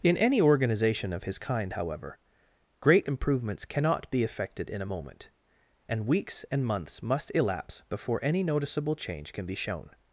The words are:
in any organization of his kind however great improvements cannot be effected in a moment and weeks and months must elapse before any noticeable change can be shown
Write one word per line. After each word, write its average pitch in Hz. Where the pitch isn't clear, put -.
in 175
any 254
organization 113
of 85
his 95
kind 107
however 80
great 165
improvements 127
cannot -
be 127
effected -
in 101
a 98
moment 85
and 110
weeks -
and 139
months 98
must 127
elapse 101
before 113
any 160
noticeable 151
change 78
can 95
be 92
shown -